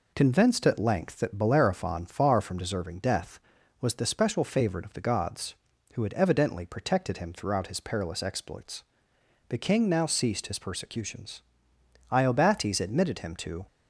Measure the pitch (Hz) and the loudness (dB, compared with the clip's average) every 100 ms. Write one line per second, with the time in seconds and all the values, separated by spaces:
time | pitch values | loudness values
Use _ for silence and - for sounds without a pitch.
0 | _ - 139 135 247 240 151 - 113 95 | _ 2 4 6 4 6 2 4 0 0
1 | - - - 101 107 147 113 92 90 82 | -4 -6 -6 0 4 6 4 2 -4 -4
2 | 87 - 143 120 - 90 90 95 90 90 | -6 2 4 4 2 -6 -4 -4 -6 -4
3 | 127 98 - - _ _ _ _ 120 - | 0 0 -2 -20 _ _ _ _ -4 -2
4 | 117 - 214 185 147 - 113 90 98 - | -4 0 0 2 0 0 0 -2 -8 -6
5 | 117 113 85 107 - - _ _ _ - | -2 0 -2 -6 -12 -14 _ _ _ -6
6 | 104 - 185 143 147 87 87 - - 185 | -4 0 2 4 2 -2 -10 -10 0 0
7 | - 92 85 87 92 101 90 92 - 110 | 0 -6 -8 -6 -2 -2 -2 -10 -4 -4
8 | 90 - 95 - - - - - _ _ | -4 -4 -6 -8 -12 -14 -14 -18 _ _
9 | _ _ _ _ _ 120 - 214 220 165 | _ _ _ _ _ -6 0 2 4 2
10 | 165 - 123 95 - 98 - 92 - 113 | 2 0 0 -2 -6 -10 -8 -8 -8 -8
11 | 104 - 101 - _ _ _ _ _ _ | -8 -10 -16 -18 _ _ _ _ _ _
12 | _ 127 131 123 180 208 107 98 90 135 | _ 2 2 4 4 4 0 -2 0 0
13 | 180 - 85 82 87 85 98 _ | 0 -2 -8 -8 -8 -8 -10 _